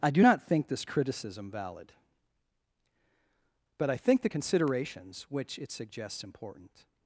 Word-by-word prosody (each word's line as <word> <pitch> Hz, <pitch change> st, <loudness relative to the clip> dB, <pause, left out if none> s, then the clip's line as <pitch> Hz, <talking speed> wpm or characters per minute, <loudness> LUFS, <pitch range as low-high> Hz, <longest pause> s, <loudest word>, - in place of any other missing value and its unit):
I 150 Hz, -, +5 dB
do 185 Hz, +8 st, +7 dB
not 245 Hz, +1 st, +9 dB
think 155 Hz, -5 st, +1 dB
this 135 Hz, -, -3 dB
criticism 110 Hz, -8 st, -3 dB
valid, 95 Hz, -5 st, -10 dB, 1.9 s
but 150 Hz, -3 st, 0 dB
I 130 Hz, -, +1 dB
think 255 Hz, +1 st, +4 dB
the 220 Hz, -, +2 dB
considerations 135 Hz, -, -1 dB
which 140 Hz, -2 st, -6 dB
it -, -, -11 dB
suggests -, -, -8 dB
important. -, -, -17 dB
140 Hz, 135 wpm, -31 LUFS, 105-160 Hz, 1.9 s, not